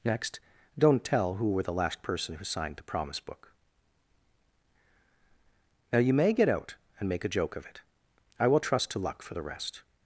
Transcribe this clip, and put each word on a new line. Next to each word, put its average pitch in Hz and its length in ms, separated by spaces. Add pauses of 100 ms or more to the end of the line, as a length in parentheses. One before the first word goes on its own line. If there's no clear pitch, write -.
Next, - 360 (380)
don't 143 260
tell 95 320
who 107 160
were 95 120
the 87 100
last 87 280
person 85 340
who 78 80
signed 78 340
the - 60
promise 73 360
book. - 320 (2500)
Now, 120 60
you 127 140
may 165 200
get 214 160
out - 260 (240)
and 101 100
make 90 160
a 104 40
joke 92 260
of - 100
it. - 160 (580)
I 120 80
will 143 120
trust - 320
to - 80
luck 90 220
for - 120
the 82 80
rest." - 400 (240)